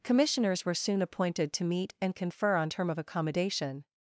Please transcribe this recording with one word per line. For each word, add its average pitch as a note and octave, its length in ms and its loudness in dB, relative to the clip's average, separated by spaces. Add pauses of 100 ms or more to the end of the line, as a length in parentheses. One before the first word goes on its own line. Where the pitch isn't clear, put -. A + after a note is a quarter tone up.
Commissioners B3 600 2
were F3 80 0
soon G3 280 0
appointed F3 520 0
to - 100 -4
meet F3 380 0
and F#3+ 140 -2
confer F#3+ 400 0
on D#3+ 160 0
term F3+ 200 -2
of D#3+ 80 -2
accommodation. D#3 840 -2 (200)